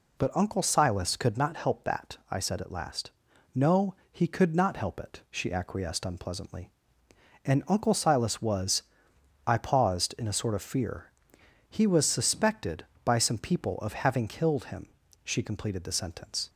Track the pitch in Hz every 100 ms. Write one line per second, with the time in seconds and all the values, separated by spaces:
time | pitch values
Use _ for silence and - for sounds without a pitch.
0 | _ _ 135 165 208 196 - - 151 101
1 | 90 - 123 110 139 - 139 - - -
2 | - - _ 95 - 92 - 90 92 -
3 | - _ _ _ _ 127 147 185 196 -
4 | _ - 175 - 180 165 190 - 98 -
5 | 82 - _ - - 90 90 98 87 82
6 | 95 90 - 90 82 92 87 _ _ _
7 | _ _ _ _ - 139 - 208 220 208
8 | 160 139 110 - 113 98 92 - _ _
9 | _ _ _ _ - 117 - 135 110 90
10 | - - 110 98 120 101 - 139 101 -
11 | - _ _ _ - _ _ - 220 170
12 | 131 - - - 214 214 92 78 - _
13 | - 120 - 117 - 175 104 92 107 -
14 | 139 127 107 - 160 139 - 90 - _
15 | _ _ - - 113 104 107 95 90 -
16 | 87 - - - -